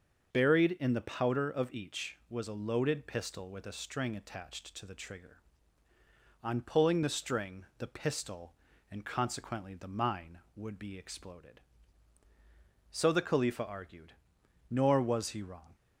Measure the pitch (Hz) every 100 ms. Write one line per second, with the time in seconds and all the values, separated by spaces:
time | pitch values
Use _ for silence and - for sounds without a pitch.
0 | _ _ _ 127 135 160 170 180 127 117
1 | - - 123 131 143 135 127 120 92 -
2 | - - _ 117 107 104 107 117 135 151
3 | - 117 - - 92 98 101 - - 143
4 | 127 101 - 95 87 - - - 95 95
5 | - 90 87 - _ _ _ _ _ _
6 | _ _ _ _ 117 117 - 156 160 170
7 | 151 - - 120 98 92 92 _ 117 -
8 | 156 - - 90 85 _ _ _ _ 104
9 | - - 120 - - 113 95 92 92 98
10 | 120 95 82 87 _ - 110 98 104 95
11 | - - 95 87 - - _ _ _ _
12 | _ _ _ _ - - _ _ _ -
13 | 160 165 175 151 123 120 110 98 92 85
14 | 80 - _ _ _ _ _ 123 135 139
15 | 120 117 107 107 92 87 80 82 _ _